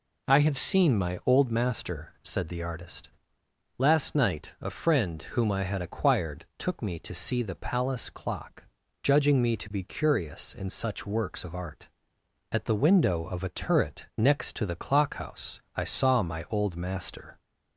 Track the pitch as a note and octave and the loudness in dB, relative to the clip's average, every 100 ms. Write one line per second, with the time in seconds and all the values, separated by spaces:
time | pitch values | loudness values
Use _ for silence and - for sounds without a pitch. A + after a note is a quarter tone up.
0 | _ _ - C#3 D3 C#3 - F#3+ F3 G#2+ | _ _ 4 6 6 2 2 4 6 4
1 | F2+ F2+ - C3 B2+ A2+ B2 - - D2+ | 2 0 4 4 4 2 0 -2 -6 -8
2 | E2 _ - G#2+ E2 E2+ E2+ E2+ F2 - | -8 _ -6 -4 -2 -4 -4 -6 -8 -12
3 | - _ _ _ _ _ _ - C3+ D#3+ | -14 _ _ _ _ _ _ 0 2 4
4 | - D3 A2 F2+ - - G2 - - D3 | 2 2 0 0 -10 -8 -8 -2 2 2
5 | F#2 E2 - - A2 G2 F#2 G2 F2 - | 2 -4 -4 -2 0 0 -2 -4 -6 0
6 | C#3+ A#2 E2 D2 - _ - - G#2 E2+ | 0 2 -2 -8 -14 _ -6 -2 -4 -4
7 | - F#2+ - B2 G#2+ - - B2 B2+ B2+ | -6 -2 0 0 -4 -4 -4 -2 -2 -4
8 | - - - G2 - - - _ _ _ | -6 -6 -6 -6 -8 -20 -20 _ _ _
9 | - C#3+ C#3+ C3+ A#2+ A2+ G2+ G2+ - - | 2 2 4 4 2 0 -4 -6 -6 -2
10 | D3+ A#2+ D#2 - - - F#2+ - A2+ - | 0 0 -2 -6 -6 -4 -4 -2 -4 -4
11 | G2+ G#2+ G2+ - E2+ F2 E2+ - - _ | -4 -2 -2 -6 -6 -6 -6 -10 -20 _
12 | _ _ _ _ _ A2 - G#2 D3 G3 | _ _ _ _ _ -4 0 2 6 6
13 | A#2 E2 E2+ F2+ F#2 - - E3+ D#2 - | 4 0 -2 -4 -2 -4 2 2 2 -4
14 | - - A#2 C#3+ - - G2 E2+ - C#3+ | -10 0 2 2 -2 -2 -4 -4 0 0
15 | D3 - - - - - _ - F2+ - | 0 -4 -10 -8 -10 -10 _ -6 -2 2
16 | C3 B2+ F2 E2 - G#2+ G#2 E2+ F2+ F#2+ | 2 2 0 -4 -4 -2 0 -2 -4 -2
17 | - - - - _ _ _ | -4 -8 -16 -20 _ _ _